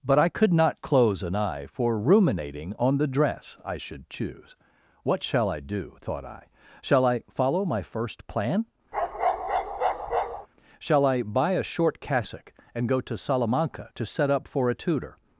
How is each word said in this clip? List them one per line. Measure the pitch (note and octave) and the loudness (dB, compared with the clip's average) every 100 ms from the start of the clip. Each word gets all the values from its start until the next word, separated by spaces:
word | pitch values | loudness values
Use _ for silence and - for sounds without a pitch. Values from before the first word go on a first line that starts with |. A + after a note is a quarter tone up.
But | C3 C#3 | 4 4
I | E3+ | 4
could | - G#3+ | 2 4
not | E3 D#3+ - | 6 4 0
close | - C3+ A#2 F#2+ | 2 4 4 2
an | F2 | -2
eye | G2+ G#2 D2 C#2+ | 0 -2 -4 -8
for | - A#2+ A2 | -2 0 0
ruminating | A2+ G#3 F3 F#2 D2 C#2+ E2 - | 4 6 6 0 -4 -6 -8 0
on | B2 C#3 | 0 2
the | D3 | 0
dress | C3 C#3+ - - - | 2 0 -2 -12 -12
I | F2+ E2 | -8 -8
should | - C#2+ C2+ | -8 -14 -14
choose. | - F#2+ - - - _ _ _ _ | -6 -6 -6 -20 -20 _ _ _ _
What | - F#3+ | -2 -2
shall | - C3 G#2 | 0 0 0
I | D#2 | -2
do, | C#2+ G2+ - - | -4 -4 -4 -10
thought | - D2 | -6 -6
I? | C2+ A2 - _ - - | -8 -16 -20 _ -20 -18
Shall | - C#3 | 2 4
I | B2+ B2 - | 4 0 -4
follow | - C3 E3+ | -2 0 0
my | G3 A2 | 0 -2
first | E2+ A2+ A#2 - | -2 -6 -6 -8
plan? | - A#2 G#2+ F#3+ A3+ _ _ - - - - - - - - - - - - - - - - _ _ _ | -6 -4 0 -2 -4 _ _ -6 -6 0 0 0 -2 -2 -2 -2 -2 -2 -4 -2 -4 -8 -16 _ _ _
Shall | - D3 C#3 | 2 4 4
I | B2+ | 2
buy | G#2+ A2 D#3+ | 0 0 0
a | F3 | 0
short | A2+ - E3 - | -2 0 0 0
cassock, | - C3+ G#2+ - - - _ | -2 -2 -2 -12 -16 -20 _
and | A#2+ A#2 | -4 0
go | C3 | 0
to | - A#2 | -2 -6
Salamanca | - C3 A2+ B2+ D#3+ - - | -2 0 2 0 -2 -4 -14
to | - A2+ | -8 -6
set | - C#3+ | 0 2
up | C#3 - | 0 0
for | C#3+ B2 | 0 0
a | A#2+ | 0
tutor | - D3 - - _ | 0 -2 -2 -16 _